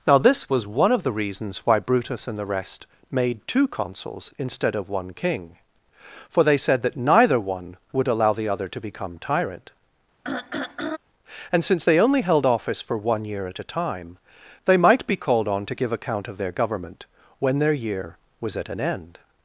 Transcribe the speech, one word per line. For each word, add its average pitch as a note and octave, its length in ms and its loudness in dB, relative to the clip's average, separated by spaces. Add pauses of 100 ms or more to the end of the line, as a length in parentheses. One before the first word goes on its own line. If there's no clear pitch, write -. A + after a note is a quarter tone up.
Now C#3+ 100 8
this G#3+ 320 4
was B2+ 160 2
one B2+ 260 2
of A3 120 0
the C#3 80 0
reasons G#2 520 -6
why A2 160 4
Brutus A#2+ 480 -2
and A2 100 -6
the G#2 80 -4
rest F#2+ 420 -6 (240)
made B2 360 -2
two C4+ 200 2
consuls G2 720 -8
instead B2 380 -2
of G2 140 -4
one F#2 220 -4
king: F2+ 440 -4 (760)
for E3+ 120 6
they C#3+ 140 6
said C3 240 2
that B2 160 0
neither D3 420 6
one F#2 380 -6 (140)
would C3 160 0
allow A2 260 4
the A2 160 -2
other G2 180 -2
to A#2 140 -10
become G2 380 -10
tyrant; C#3 500 -4 (1800)
and F3 100 2
since F3 220 0
they D#3+ 180 4
only C4+ 220 4
held E3 240 2
office A#2 380 0
for A#2 160 -4
one A2 260 -2
year G2+ 220 -6
at F2+ 120 -10
a G#2 40 -10
time, F#2 560 -8 (460)
they F#3 120 6
might F3+ 300 6
be A#2+ 100 0
called A2+ 300 0
on G2+ 180 -2
to A#2+ 100 -6
give A2+ 160 -2
account G#2+ 360 -4
of G2 100 -10
their F#2+ 140 -2
government G2 560 -4 (320)
when C3+ 180 2
their D3+ 160 2
year G2 440 -4 (220)
was A2 160 -4
at F#2 140 -6
an F#2 100 -6
end. G#2 380 -6 (280)